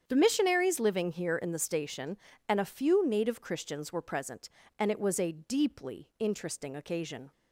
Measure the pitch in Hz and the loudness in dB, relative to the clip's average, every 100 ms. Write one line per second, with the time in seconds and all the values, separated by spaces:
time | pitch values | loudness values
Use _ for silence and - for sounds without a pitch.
0 | _ 262 415 - 381 359 370 339 220 185 | _ 6 6 6 4 4 2 2 2 2
1 | 175 170 175 165 175 165 - 156 147 - | -2 -2 -2 0 -2 -4 -2 -2 -4 -8
2 | 135 202 - - - 202 190 - 277 381 | -8 -10 -14 -14 -2 0 0 -2 4 4
3 | 339 208 226 226 - 170 - 147 151 175 | 4 2 0 -2 -6 -6 -4 -8 -4 -6
4 | - 151 135 113 - _ - - 208 214 | -4 -6 -6 -12 -16 _ -20 -2 0 2
5 | 202 180 175 156 - 269 294 - 135 101 | 0 2 -2 -4 -4 2 2 0 -10 -10
6 | - _ 220 202 160 - 143 143 - 170 | -16 _ -2 -2 -6 -8 -8 -10 -6 -4
7 | 156 131 139 _ _ | -4 -10 -14 _ _